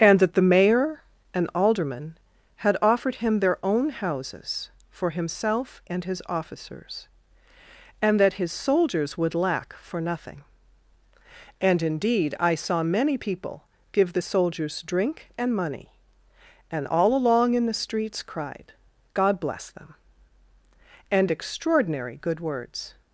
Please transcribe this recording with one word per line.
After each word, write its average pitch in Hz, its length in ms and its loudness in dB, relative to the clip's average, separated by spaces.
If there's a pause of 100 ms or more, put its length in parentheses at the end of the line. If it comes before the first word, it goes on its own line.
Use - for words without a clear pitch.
And 202 180 8
that 185 140 4
the 190 80 4
Mayor 214 640 4 (280)
and 180 220 -2
Aldermen 160 640 -2 (380)
had 202 260 0
offered 240 340 2
him 220 240 0
their 185 240 0
own 226 260 0
houses - 800 -8 (180)
for 175 220 -4
himself 214 720 -4
and 180 200 -4
his 185 200 -6
officers; - 840 -10 (920)
and 214 180 4
that 196 220 4
his 175 100 -2
soldiers 269 640 0
would 165 200 -2
lack 170 440 -2
for - 220 -8
nothing. 165 400 -6 (1200)
And 180 220 2
indeed 160 560 0
I 170 160 2
saw 165 260 -2
many 220 360 2
people - 460 -6 (280)
give 180 220 2
the 180 80 0
soldiers 175 640 -2
drink 190 520 -4
and 247 200 -2
money, 165 400 -6 (760)
and 151 220 -4
all 190 240 4
along 240 400 4
in 240 120 2
the 226 60 -2
streets 220 480 -6
cried, - 520 -10 (400)
"God 196 260 2
bless - 320 -6
them!" - 240 -20 (1120)
and 190 220 2
extraordinary 156 840 -2
good 165 240 -6
words. 143 540 -8 (180)